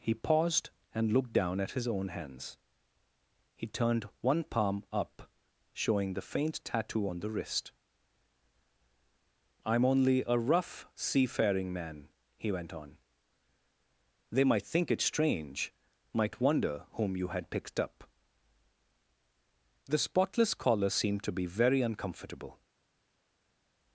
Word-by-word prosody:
He 115 - 0
paused 160 +7 +2 0.2
and 110 -1 +1
looked 125 +1 +2
down 90 -3 +1
at 100 +7 -3
his 125 -1 -1
own 95 -4 -1
hands; 70 -8 -9 1.0
he 115 - -6
turned 115 -1 0
one 145 +7 +2
palm 100 -6 -1
up, - - -4 0.4
showing 100 -3 0
the - - -6
faint 155 +2 -1
tattoo 110 -2 -1
on 90 -2 -4
the 105 - -4
wrist. 110 - -3 1.9
"I'm 115 +2 +3
only 130 0 +4
a 120 0 +3
rough 155 +10 +1
seafaring 100 -8 +1
man," 80 -4 -8 0.3
he 110 - -2
went 90 -3 -4
on. 75 -3 -12 1.3
"They 135 +4 +5
might 135 - +4
think 170 +1 0
it - - +2
strange 80 - 0 0.4
might - - 0
wonder 75 0 +2
whom 100 -4 -2
you 90 0 -2
had - - -6
picked - - -5
up." - - -3 1.8
The 155 +2 +1
spotless 190 +8 +3
collar 105 -6 +2
seemed 100 0 +1
to - - -2
be 90 0 -3
very 120 +9 +3
uncomfortable. 105 -7 -6
110 Hz, 125 wpm, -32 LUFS, 95-130 Hz, 1.9 s, They